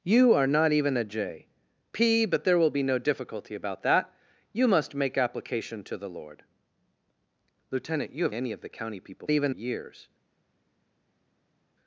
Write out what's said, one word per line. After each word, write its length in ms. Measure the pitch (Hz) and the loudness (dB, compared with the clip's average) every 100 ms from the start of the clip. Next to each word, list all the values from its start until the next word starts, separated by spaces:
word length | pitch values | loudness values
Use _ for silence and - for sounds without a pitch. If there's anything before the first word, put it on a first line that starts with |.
'You 300 | 170 233 254 | 4 6 6
are 140 | 170 135 | 6 4
not 240 | 147 160 | 4 4
even 260 | 151 143 131 | 2 2 -2
a 60 | |
J. 440 | 107 107 95 80 - _ _ _ _ | -2 -4 -6 -8 -16 _ _ _ _
P, 340 | - 233 226 | 0 2 2
but 180 | 220 160 | 2 0
there 140 | 190 175 | 2 4
will 140 | 160 | 4
be 100 | 139 | 2
no 160 | 135 127 | 0 0
difficulty 560 | 147 139 123 110 - | 0 -2 -4 -10 -8
about 300 | 104 98 95 | -6 -6 -4
that; 280 | 131 170 - _ _ _ _ | 2 2 0 _ _ _ _
you 160 | 208 254 | 0 2
must 280 | 175 - | 2 2
make 200 | 143 139 | -4 -2
application 680 | 143 123 120 - 120 - 110 | 0 0 -2 -4 -6 -4 -10
to 120 | 95 | -8
the 140 | 104 95 | -8 -8
Lord 340 | 85 76 73 _ _ _ _ _ _ _ _ _ _ _ _ _ | -10 -12 -18 _ _ _ _ _ _ _ _ _ _ _ _ _
Lieutenant... 420 | 131 143 160 107 | -6 -4 -4 -4
You 120 | 127 | -4
have 100 | 165 | -4
any 180 | 113 127 | -2 -4
of 80 | 98 | -6
the 80 | 87 | -10
county 320 | - 113 101 | -8 -8 -8
people 260 | - 95 - | -12 -10 -2
even 260 | 151 139 | 0 0
years. 600 | 95 120 107 69 - - _ _ _ _ _ _ _ _ _ _ _ _ _ _ _ _ _ | -2 -6 -6 -8 -18 -20 _ _ _ _ _ _ _ _ _ _ _ _ _ _ _ _ _